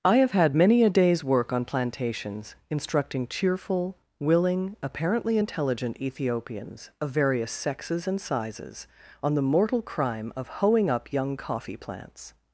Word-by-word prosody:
I - - +6
have 265 -1 +5
had 160 -6 +4
many 225 +9 +7
a 215 - +6
day's 175 -4 +4
work 125 -3 +1
on 125 0 0
plantations 115 -5 -4 0.2
instructing 140 -4 -2
cheerful, 185 +2 -2 0.2
willing, 180 +6 +2
apparently 205 - -1
intelligent 135 - -1
Ethiopians 120 -4 -5
of 150 -3 -4
various 130 -5 +1
sexes 165 +5 -4
and 190 +1 -1
sizes 110 - -6 0.4
on 145 +1 +2
the 135 -2 +1
mortal 210 - +3
crime 115 - -4
of 130 -2 -8
hoeing 205 -2 +3
up 120 +4 -3
young 135 0 -1
coffee - - -7
plants. - - -13
145 Hz, 145 wpm, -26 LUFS, 125-185 Hz, 0.4 s, many